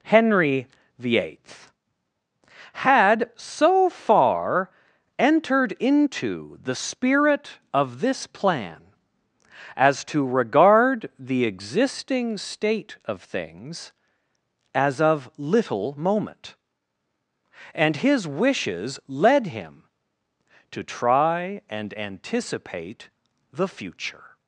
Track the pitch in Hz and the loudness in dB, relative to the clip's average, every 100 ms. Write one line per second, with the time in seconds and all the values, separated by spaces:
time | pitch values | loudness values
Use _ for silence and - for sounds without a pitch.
0 | - 214 226 202 151 135 120 _ _ _ | 4 4 4 2 2 -2 -6 _ _ _
1 | 123 113 82 - - - - _ _ _ | 0 0 0 -12 -20 -20 -20 _ _ _
2 | _ _ _ _ _ - - - 269 269 | _ _ _ _ _ -20 -18 -2 2 4
3 | 196 220 - - - - 311 381 370 - | 4 2 -2 -8 -18 2 4 4 2 0
4 | - 196 123 87 92 160 190 _ _ _ | 4 6 6 2 -2 -2 -4 _ _ _
5 | _ - 240 320 - 269 247 - 240 294 | _ 0 2 2 2 0 0 -2 2 2
6 | 294 - 117 85 76 - - 127 - - | 2 -2 -6 -6 -10 -10 -8 -6 -8 -4
7 | 254 277 294 285 - - _ 139 135 123 | 0 2 2 0 -6 -20 _ -2 -2 -2
8 | 233 262 - - 196 151 90 80 85 _ | -4 -4 -8 -2 -2 0 -6 -14 _ _
9 | _ _ _ _ _ - - - 135 135 | _ _ _ _ _ -20 -16 2 2 2
10 | - 151 135 131 117 139 185 214 254 247 | -4 -4 0 0 2 6 6 6 4 -2
11 | - _ 127 127 117 92 101 156 269 - | -8 _ -4 -2 -2 -4 -6 -2 -2 -4
12 | - 262 233 208 - - 214 220 - - | -6 -4 -4 -6 -10 -6 -4 -4 -8 -14
13 | - 95 - 98 80 82 127 170 - _ | -10 -10 -8 -8 -8 -12 -14 -14 -16 _
14 | _ _ _ _ _ _ _ 135 143 131 | _ _ _ _ _ _ _ 0 0 2
15 | 156 156 123 - 147 226 - 107 113 143 | 0 0 -4 -10 0 0 0 -4 -4 -4
16 | 175 214 104 - - _ _ _ _ _ | -2 -2 -4 -10 -20 _ _ _ _ _
17 | _ _ _ _ _ - - - 156 147 | _ _ _ _ _ -20 -14 0 0 2
18 | 262 285 170 143 254 262 - 85 113 139 | 2 0 -2 0 0 0 -4 -6 -8 -10
19 | - 135 208 285 208 110 80 73 _ _ | -12 2 4 4 0 -10 -14 -18 _ _
20 | _ _ _ _ _ _ _ 107 92 - | _ _ _ _ _ _ _ -12 -12 -2
21 | 120 131 160 170 180 202 _ 107 104 104 | 2 4 2 0 -6 -10 _ -8 -8 -10
22 | 104 95 - 240 - 117 - 90 82 120 | -12 -12 -6 -6 -4 -10 -8 -12 -10 -14
23 | - _ _ _ _ 127 185 - 95 - | -20 _ _ _ _ -6 -6 -6 -14 -10
24 | - - - _ | -14 -14 -20 _